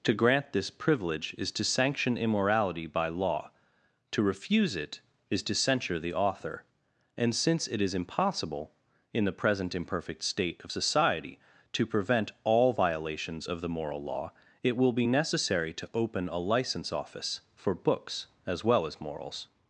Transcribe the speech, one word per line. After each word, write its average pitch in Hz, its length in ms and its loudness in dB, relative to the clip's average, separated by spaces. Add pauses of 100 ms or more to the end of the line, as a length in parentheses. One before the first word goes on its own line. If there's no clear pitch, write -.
To 127 80 6
grant 120 380 4
this - 200 0
privilege 87 680 0
is 95 140 -4
to - 120 -2
sanction 131 540 2
immorality 101 720 2
by 82 220 0
law; 85 420 -2 (580)
to - 140 2
refuse 143 520 2
it 73 240 -6 (300)
is 98 140 0
to 107 100 -2
censure 123 460 0
the 85 160 -4
author. 95 500 -2 (500)
And 117 200 0
since 165 320 0
it 104 160 0
is 92 100 0
impossible, 90 800 -2 (400)
in 110 120 2
the 95 140 -2
present 98 360 0
imperfect 82 480 -6
state - 400 -4
of - 100 -12
society, 95 680 0 (360)
to 120 120 2
prevent 110 460 2 (140)
all 117 260 6
violations 80 760 -2
of 82 140 -4
the 85 100 -2
moral 76 320 -4
law, 71 300 -6 (300)
it 120 140 2
will 127 160 4
be 120 140 2
necessary 117 680 0
to - 220 -10
open 90 340 -2
a 87 120 -4
license 101 520 -2
office - 480 -6 (160)
for - 180 0
books - 540 -2 (180)
as 90 200 -4
well 113 200 4
as 76 140 -8
morals. - 480 -10 (220)